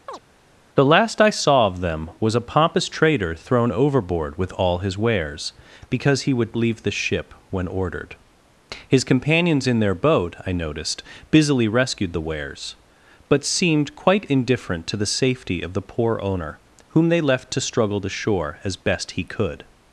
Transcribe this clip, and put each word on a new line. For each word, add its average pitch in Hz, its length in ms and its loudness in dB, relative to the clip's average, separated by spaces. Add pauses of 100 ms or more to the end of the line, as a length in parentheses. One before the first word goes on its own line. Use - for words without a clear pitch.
(760)
The 139 120 4
last 208 340 4
I 214 80 8
saw 135 380 2
of 90 140 -2
them 80 280 -2 (100)
was 110 160 0
a 120 60 2
pompous 165 480 0
trader 104 460 0
thrown 120 360 0
overboard 90 680 0
with 90 140 -4
all 90 260 0
his 95 180 -4
wares, 98 560 -2 (380)
because 135 320 0
he 143 100 0
would 117 240 -2
leave 117 280 -2
the 104 80 -2
ship - 440 -4 (160)
when 90 160 -2
ordered. 92 500 -6 (720)
His 131 180 2
companions 151 600 2
in 120 140 2
their 101 140 2
boat, 101 420 0 (100)
I 95 60 -2
noticed, 78 500 -4 (280)
busily 143 360 4
rescued 107 460 0
the 85 80 -2
wares, 76 560 -8 (540)
but 143 140 4
seemed 151 520 0
quite 202 300 2
indifferent 120 640 0
to 110 100 -4
the 101 80 0
safety 123 560 -2
of 85 100 -8
the 98 100 -4
poor 113 380 -2
owner, 87 400 -4 (280)
whom 165 200 2
they 170 140 2
left 131 300 0
to 135 100 -2
struggle 101 400 0
to 98 80 -6
shore 85 540 -2
as 95 120 -4
best - 360 -4
he 90 120 -6
could. - 400 -6 (280)